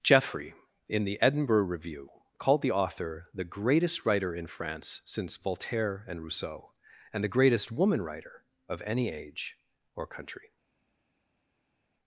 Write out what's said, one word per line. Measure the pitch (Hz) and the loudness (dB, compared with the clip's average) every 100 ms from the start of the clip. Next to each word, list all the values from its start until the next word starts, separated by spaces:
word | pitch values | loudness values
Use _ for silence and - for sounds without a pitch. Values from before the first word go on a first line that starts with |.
Jeffrey, | - 139 - - 76 - _ _ - | 8 6 6 -8 -10 -16 _ _ -4
in | 107 | -2
the | 101 101 | 0 4
Edinburgh | 127 147 143 107 | 4 4 2 4
Review, | 95 85 85 71 69 - _ _ | 4 -2 -6 -10 -12 -20 _ _
called | - 147 | 2 2
the | 139 | 4
author | 95 92 - 85 80 85 | 2 0 -2 -6 -6 -10
the | 95 | -10
greatest | 87 98 110 156 165 - | -8 -2 2 2 2 0
writer | 113 101 92 | 2 2 0
in | 85 82 | -4 -8
France | - 82 78 - - | -8 -8 -6 -8 -8
since | - - 90 | -6 -6 -4
Voltaire | - 98 90 - 117 107 98 107 | -4 -4 -4 -4 -2 -2 -4 -10
and | 85 | -10
Rousseau, | 80 - 82 76 - _ _ - - | -6 -6 -6 -10 -16 _ _ -20 -10
and | 107 | -4
the | 101 | 0
greatest | 127 135 117 - | 6 6 6 0
woman | 113 202 143 | 0 2 2
writer | 82 78 - - _ _ - | -2 -8 -14 -20 _ _ -8
of | 87 | -6
any | - 120 113 | -2 -2 -2
age | 78 73 76 - - _ _ _ - | -4 -10 -12 -12 -14 _ _ _ -10
or | 80 | -10
country. | - 71 - - _ _ _ _ _ _ _ _ _ _ _ _ _ _ _ | -10 -14 -16 -18 _ _ _ _ _ _ _ _ _ _ _ _ _ _ _